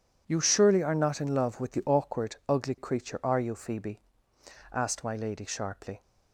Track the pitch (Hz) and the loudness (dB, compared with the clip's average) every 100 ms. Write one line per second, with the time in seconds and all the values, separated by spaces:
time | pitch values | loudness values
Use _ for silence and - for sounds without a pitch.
0 | _ _ - 165 - - 208 190 151 156 | _ _ -4 0 2 6 6 6 2 2
1 | 151 143 143 139 123 - 127 - - 143 | 2 0 0 2 0 -2 -4 -2 2 2
2 | - - 110 - - 143 135 127 - 127 | 2 -4 -4 -6 0 0 0 -6 -4 -4
3 | - - 131 127 117 110 - 110 104 104 | -4 -4 0 0 0 -6 -6 -6 -6 -10
4 | _ _ _ _ - - - 123 120 - | _ _ _ _ -20 -20 -8 -4 -2 -4
5 | 117 110 110 104 101 - 101 98 - 101 | -6 -4 -4 -6 -8 -6 -6 -6 -12 -14
6 | _ _ _ | _ _ _